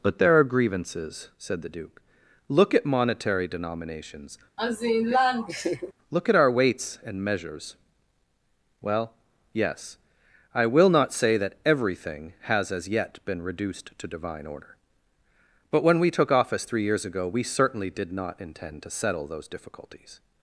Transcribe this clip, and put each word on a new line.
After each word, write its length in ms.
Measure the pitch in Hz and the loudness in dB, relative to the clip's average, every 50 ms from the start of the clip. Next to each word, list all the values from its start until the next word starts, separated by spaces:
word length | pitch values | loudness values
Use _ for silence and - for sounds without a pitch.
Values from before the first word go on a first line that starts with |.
"But 160 | - 101 - | 0 -2 2
there 200 | - 190 175 165 156 | 4 4 6 8 6
are 40 | 147 | 6
grievances," 840 | 127 123 127 123 107 92 90 85 - - 87 80 78 - - - - _ | 4 2 0 0 0 -2 -4 -8 -8 -8 -10 -10 -10 -12 -16 -18 -20 _
said 240 | _ - - 101 85 | _ -8 -8 -8 -6
the 140 | 78 82 80 | -6 -10 -12
Duke. 260 | 85 80 80 _ - _ _ _ _ _ _ _ _ _ | -12 -14 -14 _ -20 _ _ _ _ _ _ _ _ _
"Look 260 | _ 139 151 202 202 - | _ 4 4 6 6 4
at 120 | - - | 2 2
monetary 640 | 147 135 127 123 120 110 - - 110 98 92 90 | 4 2 2 2 2 0 -2 -2 0 0 0 -2
denominations. 920 | 85 87 85 85 82 85 82 82 80 80 78 78 - - 76 71 - - _ _ _ _ - 220 240 233 220 233 233 226 226 226 226 247 254 262 254 254 233 220 175 160 - - 180 175 - - 180 _ _ _ _ | -4 -4 -8 -6 -8 -8 -8 -8 -10 -10 -12 -12 -14 -16 -18 -18 -18 -20 _ _ _ _ -6 -4 -4 -4 -4 -2 0 0 2 2 2 2 4 2 2 0 -2 -6 -8 -10 -6 -4 -4 -4 -4 -8 -14 _ _ _ _
Look 180 | 147 175 - - | -4 -2 2 4
at 60 | - | 4
our 160 | 175 147 127 | 6 6 6
weights 480 | 123 123 131 131 110 - - - - - - | 6 4 4 4 2 0 -8 -12 -12 -14 -12
and 200 | - 98 95 98 | -10 -8 -4 -2
measures." 520 | 101 104 87 85 78 76 76 - - - _ _ _ _ _ _ _ _ _ _ _ _ _ _ _ _ _ _ _ _ _ | -2 -2 -2 -4 -10 -12 -12 -14 -16 -18 _ _ _ _ _ _ _ _ _ _ _ _ _ _ _ _ _ _ _ _ _
"Well; 320 | - 104 104 110 117 113 _ _ _ _ _ _ _ _ | -4 -2 -2 -2 -2 -4 _ _ _ _ _ _ _ _
yes. 460 | _ 110 104 85 - - - - - _ _ _ _ _ _ _ _ _ _ _ _ | _ -2 -2 -2 -2 -8 -14 -18 -20 _ _ _ _ _ _ _ _ _ _ _ _
I 140 | 120 117 | 0 0
will 220 | 117 120 160 185 196 | 4 6 6 6 8
not 240 | 170 151 131 - - | 8 6 4 2 0
say 240 | - 127 110 113 | 0 2 4 4
that 200 | 104 98 95 - _ _ | 2 0 -2 -6 _ _
everything 680 | 151 156 139 120 98 87 - - 87 78 73 78 82 90 _ | 2 2 2 2 -2 -2 -4 -8 -10 -8 -8 -12 -16 -18 _
has 300 | - - 117 104 95 - | -2 0 0 0 0 -2
as 160 | 98 90 85 | -6 -8 -4
yet 360 | 95 104 110 95 - - - _ | -2 -2 -2 -2 -4 -10 -14 _
been 160 | - 95 87 | -8 -8 -6
reduced 560 | 85 92 87 82 101 98 90 - - - _ | -6 -8 -6 -4 -6 -6 -6 -8 -16 -20 _
to 100 | - - | -14 -12
divine 400 | 85 85 82 85 85 80 76 73 | -12 -10 -8 -8 -8 -8 -8 -10
order. 300 | 78 73 69 - - - _ _ _ _ _ _ _ _ _ _ _ _ _ _ _ _ _ _ _ | -12 -12 -12 -14 -20 -20 _ _ _ _ _ _ _ _ _ _ _ _ _ _ _ _ _ _ _
But 120 | - 151 135 | 0 4 4
when 160 | 165 170 165 | 6 4 6
we 120 | 175 175 | 4 2
took 200 | 160 - 151 - | 2 2 2 4
office 340 | 143 127 120 - 110 101 - | 4 2 4 2 -2 -6 -4
three 180 | - 120 110 104 | -2 -2 0 0
years 220 | 104 107 95 - | 0 0 -2 -2
ago 220 | 98 87 95 90 | -6 -4 -4 -4
we 160 | 90 90 123 117 | -2 -2 -2 -4
certainly 460 | - - - 135 127 - 110 98 92 | -2 2 2 2 2 2 -6 -8 -6
did 220 | - - 98 82 | -6 -6 -8 -6
not 280 | 92 95 92 87 87 _ | -6 -6 -6 -8 -10 _
intend 440 | 98 82 78 - - 78 73 76 - | -14 -14 -12 -12 -12 -12 -12 -14 -14
to 60 | 82 | -12
settle 360 | - - - 107 90 80 73 | -8 -4 -2 -2 -2 -4 -6
those 200 | 73 80 76 73 | -8 -10 -10 -10
difficulties." 760 | - 92 85 - - - - - _ - - _ - - _ _ _ _ _ | -12 -16 -14 -14 -16 -18 -18 -18 _ -20 -20 _ -20 -20 _ _ _ _ _